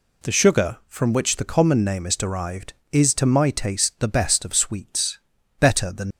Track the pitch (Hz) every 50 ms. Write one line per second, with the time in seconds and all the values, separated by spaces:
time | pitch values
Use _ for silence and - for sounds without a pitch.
0 | _ _ _ _ - 117 107 - - 196 170 - 90 85 - - _ _ - -
1 | 135 117 113 131 - - - - 107 - - 165 165 165 143 120 104 98 95 92
2 | 85 87 - - 107 95 95 92 87 85 92 95 - - - _ _ _ - 147
3 | 147 139 - - 135 131 127 139 151 143 - - - 104 98 98 - - _ _
4 | 117 110 - 127 107 - - - - 92 - - - - 113 98 - _ - -
5 | - - - _ _ _ _ _ _ _ _ _ - 135 110 - - 90 90 -
6 | 98 98 -